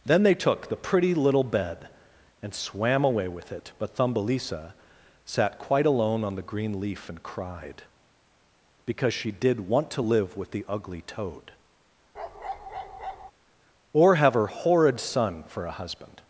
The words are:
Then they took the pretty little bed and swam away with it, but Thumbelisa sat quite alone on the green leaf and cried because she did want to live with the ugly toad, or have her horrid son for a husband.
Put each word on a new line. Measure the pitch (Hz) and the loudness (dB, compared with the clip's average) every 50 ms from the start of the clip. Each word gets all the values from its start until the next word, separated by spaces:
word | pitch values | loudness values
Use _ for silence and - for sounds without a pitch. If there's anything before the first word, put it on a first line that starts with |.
| _ | _
Then | - 151 185 208 | 4 4 6 6
they | 202 180 | 6 4
took | - - 147 110 - - | 4 4 2 2 2 -2
the | - 110 | -8 -8
pretty | - - - - 180 175 180 175 | -6 -2 2 2 4 4 4 2
little | 160 135 139 135 139 131 | 4 4 4 4 4 2
bed | 120 107 104 92 87 82 - - - - - - _ _ - _ _ _ _ | 2 0 -2 0 -2 -8 -10 -14 -20 -20 -20 -20 _ _ -20 _ _ _ _
and | - 104 - | -12 -10 -8
swam | - - - - 98 110 120 131 135 143 | -8 -10 -8 -6 -2 0 2 2 2 2
away | 135 120 107 92 | 2 2 0 -2
with | 92 87 87 - - | -2 -6 -10 -12 -12
it, | 98 87 - - - | -12 -12 -12 -16 -8
but | _ 107 101 - | _ -8 -6 0
Thumbelisa | - 127 123 120 113 101 110 131 127 - - 95 78 80 85 - _ - _ - - _ - _ _ _ | 0 0 2 2 0 0 0 -2 -2 -2 -6 -8 -10 -10 -16 -18 _ -20 _ -20 -20 _ -20 _ _ _
sat | - - 120 110 101 - - | -4 0 2 2 2 0 -8
quite | - - 139 139 151 | -2 0 2 4 4
alone | 156 139 120 110 107 113 113 110 | 4 4 4 2 2 2 0 -2
on | 101 98 | -2 -4
the | 95 | -6
green | 87 - 107 104 107 107 104 95 | -8 -6 -6 -4 -4 -4 -4 -4
leaf | 98 104 92 82 - | -4 -4 -6 -8 -10
and | - 87 82 | -14 -14 -12
cried | - - - - 92 90 90 85 71 71 71 - - _ _ _ _ _ _ _ _ _ _ _ _ _ _ _ _ _ _ _ _ | -12 -10 -8 -8 -8 -8 -10 -10 -12 -14 -14 -16 -20 _ _ _ _ _ _ _ _ _ _ _ _ _ _ _ _ _ _ _ _
because | - 113 - 135 117 110 | -8 -4 0 0 0 0
she | - - 113 | 0 -6 -6
did | 98 87 123 127 123 113 | -4 0 2 2 2 0
want | 95 90 113 139 156 - | -2 0 0 0 0 -2
to | - 139 | -4 -4
live | 120 110 117 110 98 87 - | 0 2 2 2 2 0 -4
with | 98 92 - | -10 -10 -8
the | - 104 - | -8 -10 -6
ugly | - 101 107 95 98 90 85 | -6 -6 -6 -6 -8 -12 -12
toad, | - - - - 107 90 73 - _ - - _ _ _ _ _ _ _ _ _ _ _ _ - 679 - - - - 762 762 - - 784 - 762 - - - 762 - 762 762 - - - _ _ _ _ _ _ _ _ _ _ _ _ | -12 -12 -10 -8 -8 -8 -8 -12 _ -20 -20 _ _ _ _ _ _ _ _ _ _ _ _ -14 -14 -14 -14 -14 -12 -12 -12 -10 -12 -12 -12 -12 -12 -12 -14 -12 -12 -12 -12 -14 -18 -20 _ _ _ _ _ _ _ _ _ _ _ _
or | - 151 165 190 185 | 4 6 8 8 8
have | 151 151 135 117 | 8 6 6 6
her | 120 104 | 4 0
horrid | 101 - - - 170 175 170 160 143 127 107 | 0 -2 -4 0 2 4 6 6 4 4 2
son | - - - 131 113 101 85 80 76 | -6 -2 0 0 0 0 -2 -6 -14
for | - - 107 87 | -12 -10 -8 -8
a | 82 | -8
husband. | - - 92 85 - - - - - - - | -8 -8 -10 -10 -10 -14 -16 -20 -20 -20 -20